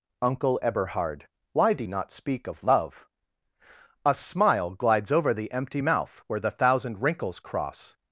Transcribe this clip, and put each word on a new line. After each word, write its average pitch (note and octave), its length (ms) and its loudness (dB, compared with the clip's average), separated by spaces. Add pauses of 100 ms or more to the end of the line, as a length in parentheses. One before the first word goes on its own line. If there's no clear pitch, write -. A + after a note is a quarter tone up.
(240)
Uncle B2+ 400 0
Eberhard, F#2 640 -2 (260)
why G3 200 2
do B2+ 140 -4
not F#2+ 240 -6
speak - 340 -6
of F2 180 -10
love?" G2 440 0 (1000)
A C#3+ 80 6
smile C3 560 2
glides A2 420 2
over D3 220 2
the G#2+ 180 -4
empty C3+ 300 -4
mouth C3+ 480 -2
where G#2 140 -4
the G#2 100 0
thousand B2 500 2
wrinkles A#2 380 -2
cross. - 560 -6 (160)